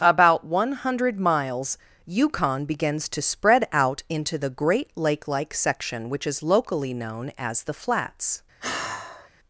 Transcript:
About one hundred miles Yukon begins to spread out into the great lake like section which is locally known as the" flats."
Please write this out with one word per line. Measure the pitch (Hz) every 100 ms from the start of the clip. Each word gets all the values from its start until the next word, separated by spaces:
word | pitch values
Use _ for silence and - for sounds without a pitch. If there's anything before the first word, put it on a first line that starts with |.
About | 175 165 170 165
one | 156 175 233
hundred | 269 262 254 254 202
miles | 180 156 135 123 135 - - _ -
Yukon | 190 302 - 151 131
begins | 147 151 151 151 -
to | -
spread | - - 208 247 233
out | 151 131 143 -
into | 156 147 156
the | 139
great | 127 147 214 294 -
lake | 156 151 -
like | 139 151
section | - 156 131 - 120 113
which | 139 156
is | 135
locally | 156 208 247 165 135
known | 123 113 110 127 -
as | 123 113
the" | -
flats." | 147 - 226 131 - - - _ _ - - - - - - - _